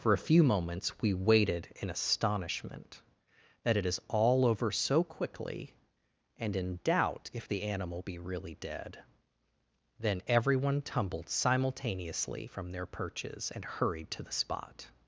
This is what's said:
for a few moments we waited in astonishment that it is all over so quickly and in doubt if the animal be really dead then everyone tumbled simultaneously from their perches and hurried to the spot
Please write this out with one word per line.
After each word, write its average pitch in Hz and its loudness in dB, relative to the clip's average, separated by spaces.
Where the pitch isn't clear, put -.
for 110 6
a 95 4
few 165 6
moments 87 2
we 107 2
waited 92 4
in 104 -4
astonishment - -4
that 113 4
it 95 2
is 90 0
all 123 4
over 113 2
so 151 2
quickly - -8
and 107 -2
in 90 -2
doubt 151 0
if - -8
the 98 -2
animal 92 -4
be 87 -6
really 87 -6
dead 76 -10
then 101 -2
everyone 135 4
tumbled 90 -2
simultaneously 110 -2
from 92 -8
their 90 -6
perches - -8
and 101 -8
hurried 82 -2
to - -8
the - -10
spot - -6